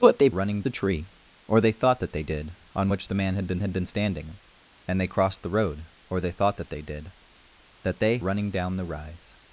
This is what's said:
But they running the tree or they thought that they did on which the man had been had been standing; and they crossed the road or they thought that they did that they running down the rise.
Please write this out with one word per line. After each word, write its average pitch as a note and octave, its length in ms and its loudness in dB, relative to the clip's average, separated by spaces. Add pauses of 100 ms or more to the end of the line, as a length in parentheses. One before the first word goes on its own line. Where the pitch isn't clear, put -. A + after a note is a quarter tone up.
But - 160 8
they C3+ 140 6
running G2+ 320 -2
the C3 80 0
tree F#2 400 -2 (380)
or A2 120 6
they G#2+ 120 4
thought B2+ 260 2
that - 140 -6
they D#2 100 -4
did D#2 320 -6 (220)
on F#2+ 160 0
which G2 180 -2
the G2 60 -4
man F#2+ 200 0
had F#2+ 120 -2
been F2+ 160 -2
had G2 120 -2
been F2+ 160 -2
standing; E2+ 500 -4 (500)
and F#2 140 0
they F2+ 60 0
crossed F#2+ 340 0
the F2 80 -10
road E2+ 380 -2 (240)
or F#2 100 0
they F2 100 -2
thought G2+ 280 0
that E2 100 -8
they D2 140 -10
did D2+ 280 -10 (680)
that F#2 200 -4
they A2+ 200 2
running G2+ 320 -2
down F#2 240 -4
the F#2 80 -4
rise. D#2 520 -10 (160)